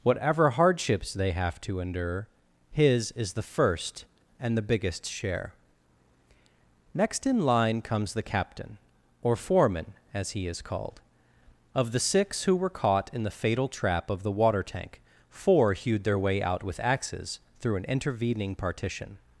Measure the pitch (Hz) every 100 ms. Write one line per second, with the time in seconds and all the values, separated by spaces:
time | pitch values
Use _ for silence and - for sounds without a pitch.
0 | 123 123 143 156 151 117 175 175 - 101
1 | - 98 95 87 87 - - 92 90 90
2 | 87 90 107 _ _ _ _ 151 147 123
3 | 110 117 101 - - - 123 82 - -
4 | - _ _ _ 120 113 104 113 92 -
5 | - - 98 87 - - _ _ _ _
6 | _ _ _ _ _ _ _ _ _ 151
7 | 220 - 269 247 143 120 113 113 - 110
8 | 104 110 - 101 87 - - 107 _ _
9 | _ _ 120 117 - 185 135 87 80 -
10 | _ 101 95 104 90 85 - 95 - -
11 | _ _ _ _ - _ _ 131 117 117
12 | - 190 202 - - 185 185 - 104 98
13 | - 123 107 - 113 117 131 - 98 85
14 | - 95 104 101 113 104 - 92 87 -
15 | _ _ _ - - 180 107 95 123 107
16 | 101 101 98 98 90 92 98 - 117 135
17 | - - 90 - _ _ 120 98 - 131
18 | 147 117 117 110 98 95 92 - 95 -
19 | 101 101 _ _